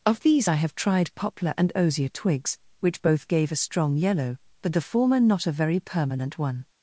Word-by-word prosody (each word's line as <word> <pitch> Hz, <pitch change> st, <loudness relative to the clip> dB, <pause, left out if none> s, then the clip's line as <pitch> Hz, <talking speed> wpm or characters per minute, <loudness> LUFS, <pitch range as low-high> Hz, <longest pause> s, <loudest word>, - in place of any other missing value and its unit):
Of 220 Hz, +1 st, +2 dB
these 295 Hz, -, +4 dB
I 170 Hz, -, +3 dB
have 155 Hz, 0 st, -2 dB
tried 185 Hz, -4 st, +1 dB
poplar 190 Hz, -5 st, -4 dB
and 180 Hz, 0 st, +2 dB
osier 155 Hz, -7 st, +1 dB
twigs, 140 Hz, -1 st, -2 dB, 0.2 s
which 180 Hz, -2 st, -1 dB
both 155 Hz, -4 st, +2 dB
gave 160 Hz, -3 st, +1 dB
a 155 Hz, -, -3 dB
strong 145 Hz, 0 st, 0 dB
yellow, 150 Hz, -8 st, 0 dB, 0.2 s
but 180 Hz, -, -2 dB
the 170 Hz, +1 st, +1 dB
former 255 Hz, -, +2 dB
not 210 Hz, -7 st, +4 dB
a 170 Hz, -, 0 dB
very 160 Hz, +4 st, 0 dB
permanent 140 Hz, -4 st, -4 dB
one. 130 Hz, -3 st, -4 dB
170 Hz, 200 wpm, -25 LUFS, 150-190 Hz, 0.2 s, these